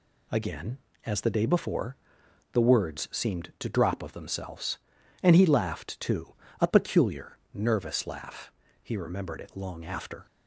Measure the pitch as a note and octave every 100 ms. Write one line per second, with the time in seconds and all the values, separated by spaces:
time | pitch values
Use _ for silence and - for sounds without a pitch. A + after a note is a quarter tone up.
0 | _ _ _ A2 G#2 D2+ F2+ C3 _ _
1 | - G#2 A2+ G#2 A#2 E3+ - E2 G2 -
2 | _ _ _ _ _ A#2+ A#2 B2 E2+ D2+
3 | - - A2+ F2+ - _ A2 B2+ G#2 F2
4 | - - D#2 - - - - - _ _
5 | _ _ - E3+ F#3 C3+ F2+ D#2+ - -
6 | - G2 - _ - - F3 G#3 - F3+
7 | A#2 D2 - - _ G2+ A2 G#2+ E2+ -
8 | - D2 - - - _ _ _ - G#2+
9 | D#2+ F#2+ F#2 - - F#2+ F#2+ E2 E2 F2
10 | - - - _